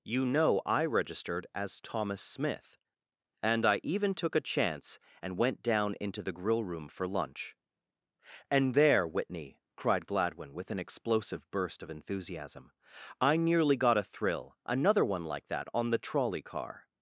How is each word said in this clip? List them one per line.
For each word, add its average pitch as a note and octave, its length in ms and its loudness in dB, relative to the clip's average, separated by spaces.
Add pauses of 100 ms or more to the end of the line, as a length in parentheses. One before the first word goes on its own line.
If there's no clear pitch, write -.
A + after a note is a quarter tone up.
You B2 220 0
know C3 400 4
I A#2+ 200 2
registered F2+ 680 -2
as G2+ 260 -4
Thomas G2+ 440 -4
Smith - 540 -6 (680)
and A2+ 220 2
I G#2 160 4
even G3 320 -2
took - 220 -4
a D#3 60 4
chance E2 580 -2 (220)
and F2+ 160 -6
went A#2+ 240 0
down G#2 360 2
into G2+ 240 -6
the F2 120 -4
grill G#2+ 320 0
room E2 240 -6
for - 180 -6
lunch. F2 500 -4 (960)
And C3+ 240 2
there, C3 320 6
Whitney," E2 540 -4 (160)
cried G2 320 0
Gladwin E2 460 -2
with F2 180 -8
an G2 80 -2
explosive - 720 -2
burst F#2 320 -4
of D#2 60 -12
enthusiasm, D#2+ 800 -8 (500)
"I C#3+ 140 4
nearly E3 400 4
got A#2+ 200 6
a G#2 60 4
thrill E2 540 -2 (100)
another E3+ 380 4
one F#2 200 0
like D2 240 -6
that D2 240 -4
on A#2 180 0
the A2+ 100 2
trolley A2+ 420 0
car. - 460 -8 (140)